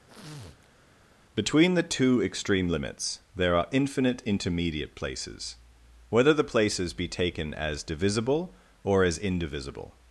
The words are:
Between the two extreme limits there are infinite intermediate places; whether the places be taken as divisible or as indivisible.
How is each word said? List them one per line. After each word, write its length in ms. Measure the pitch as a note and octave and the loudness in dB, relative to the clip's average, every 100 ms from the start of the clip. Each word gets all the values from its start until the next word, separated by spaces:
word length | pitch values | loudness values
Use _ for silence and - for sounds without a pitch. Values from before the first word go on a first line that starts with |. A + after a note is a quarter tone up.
| _ - D#3 D3+ F#2 - _ _ _ _ _ _ _ | _ -20 -18 -16 -18 -20 _ _ _ _ _ _ _
Between 400 | - G#2 D3+ F3+ | -4 2 4 6
the 80 | F3 | 4
two 400 | F3+ - C3 B2 | 0 2 4 4
extreme 460 | F#2 - - F#2+ F2+ | 2 -2 0 2 2
limits 500 | D#2+ B1+ - - - _ | -2 -4 -8 -10 -10 _
there 200 | - F2+ | -2 2
are 120 | F2 - | 2 2
infinite 520 | C3+ C#3 C#3 B2+ A#2+ | 0 0 0 0 -2
intermediate 720 | - G2+ G2 E2+ E2+ D2+ C2 | -2 -2 0 -2 -2 -4 -8
places; 640 | - C#2 B1+ - A1 - - - _ - - - | -8 -8 -8 -12 -12 -14 -16 -20 _ -20 -20 0
whether 240 | A2 C#3 | 4 4
the 120 | D3 | 4
places 480 | D3 A#2 G#2+ - F2 | 2 2 2 0 -4
be 160 | - F2 | -4 -6
taken 440 | - F2+ E2+ D#2 | -2 -2 -2 -8
as 300 | - D#2 D2 | -4 -4 -4
divisible 720 | - D#2 G2 G#2+ A#2 D3+ F3+ - _ _ | -6 -2 0 0 0 -2 -4 -14 _ _
or 180 | G2 G2 | 0 4
as 160 | F2+ D#2+ | 2 2
indivisible. 760 | G2+ F2+ E2 C#2+ C2 A#1 G1+ - _ | -2 -2 -4 -6 -10 -12 -16 -18 _